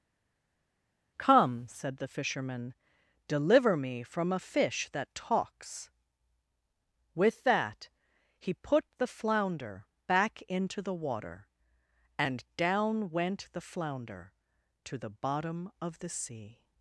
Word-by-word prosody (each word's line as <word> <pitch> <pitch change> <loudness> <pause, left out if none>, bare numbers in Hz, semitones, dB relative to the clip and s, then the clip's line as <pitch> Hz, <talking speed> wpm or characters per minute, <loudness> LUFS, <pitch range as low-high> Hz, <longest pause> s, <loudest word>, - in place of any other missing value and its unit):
Come,' 150 - +7
said 135 +4 -7
the 135 - -6
fisherman, 130 -3 -5 0.5
''deliver 190 - +6
me 130 -3 -5
from 170 +9 -2
a 185 -1 -1
fish - - +1
that - - -6
talks!'' - - -3 1.2
With 205 +7 +3
that - - +2 0.5
he 185 - -3
put 300 - +2
the 250 - 0
flounder 175 - -2 0.2
back 190 +4 +3
into 185 +2 -3
the 190 -1 -4
water, 105 - -7 0.7
and 125 -4 0
down 205 +3 +1
went 175 +4 -2
the 175 - -8
flounder 120 - -8 0.5
to - - -7
the 110 - -9
bottom 155 - -4
of 170 -1 -7
the 175 -2 -8
sea. 115 -7 -8
165 Hz, 115 wpm, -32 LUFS, 125-190 Hz, 1.2 s, Come